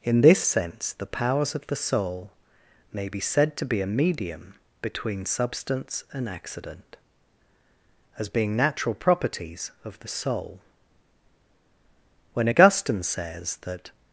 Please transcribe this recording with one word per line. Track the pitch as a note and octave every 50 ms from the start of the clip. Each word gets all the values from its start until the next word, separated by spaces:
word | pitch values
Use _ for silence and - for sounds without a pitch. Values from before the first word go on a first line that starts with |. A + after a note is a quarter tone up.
| -
In | A#2+ A#2 A#2+
this | A#2+ D#3 F#3 - -
sense | - - G#2+ F2 E2+ - - - - -
the | - G2+
powers | - - - A#2+ B2 C3+ C#3+ D3 - -
of | C#3+ -
the | - C#3+
soul | - - - - A2 G2 F2+ F2+ F#2 F#2 F#2+ _ _ _ _ _ _ _ _ _ _ _ _
may | - G#2 G2
be | G2 - G2
said | - - - D3 D3 D#3 D3+
to | - D3
be | B2 B2 G2+
a | F#2+
medium | G2 G#2 B2 D3+ F#3 E3+ C3+ G2+ E2+ D#2+ - - - - _ _ _ _ _
between | - A2 - - - A#2 G2+ G2 F#2+
substance | - - - B2 A#2+ - - - - C3+ C3 C3+ - - - - _
and | - C#3 B2
accident, | G#2+ F#2 E2+ - - - - - E2 D#2 E2+ - _ - _ _ _ _ _ _ _ _ _ _ _ _ _ _ _ _ _ _ _ _ _ _ _ _
as | - G#2+
being | G2 - A#2+ G#2+ G#2 G#2+
natural | A2+ C3 D3+ C#3 - - - G#2
properties | - - F3+ F3+ - - B2+ - - F2 D#2+ E2 - - - _ _ -
of | A2 - -
the | -
soul. | - - - - C#3 A#2+ F#2+ F2 F2 F2+ F#2+ _ _ _ _ _ _ _ _ _ _ _ _ _ _ _ _ _ _ _ _ _ _ _ _ _ _ _ _ _ _ _ _ _ _ _
When | B2 A2+
Augustine | A#2 A#2 - F3+ G3+ F#3+ - - - A#2 F#2+ F2+
says | - - - E2+ E2 E2 F2 F2 - - -
that | - F2+ F2+ F2+ _ - _ _ _ _